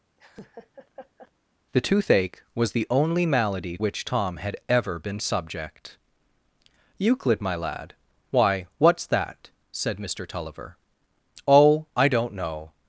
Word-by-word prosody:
(The - - +2
toothache 195 - +2
was 115 -2 0
the 115 -2 -2
only 165 +7 +2
malady 100 - -1
which 105 -1 -3
Tom 90 -4 -2
had 100 +5 -6
ever 110 -8 +1
been 105 +5 -7
subject.) 80 -6 -6 1.0
"Euclid, 190 - +1
my 90 -3 -2
lad; 85 - -7 0.4
why, 95 -2 +3
what's - - +5
that?" - - -3 0.2
said - - -3
Mister - - -6
Tulliver. - - -10 0.7
"Oh, 150 +2 +7
I 135 - +5
don't 120 -5 +1
know. 80 -4 -7
105 Hz, 115 wpm, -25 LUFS, 90-140 Hz, 1.0 s, Oh